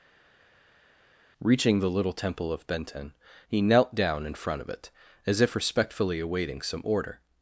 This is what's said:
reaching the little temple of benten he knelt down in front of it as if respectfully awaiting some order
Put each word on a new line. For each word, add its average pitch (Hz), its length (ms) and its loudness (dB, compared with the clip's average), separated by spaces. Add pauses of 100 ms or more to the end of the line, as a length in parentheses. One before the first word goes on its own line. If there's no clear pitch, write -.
(1400)
reaching 110 400 6
the 95 80 2
little 92 240 0
temple 90 400 -4
of 80 120 -8
benten 73 460 -8 (360)
he 104 140 0
knelt 113 340 4
down 80 320 0
in 76 80 -8
front 76 260 -4
of 62 80 -12
it - 220 -12 (340)
as 101 160 2
if 120 140 4
respectfully 98 640 0
awaiting 82 420 -4
some - 240 -8
order 107 360 -4 (200)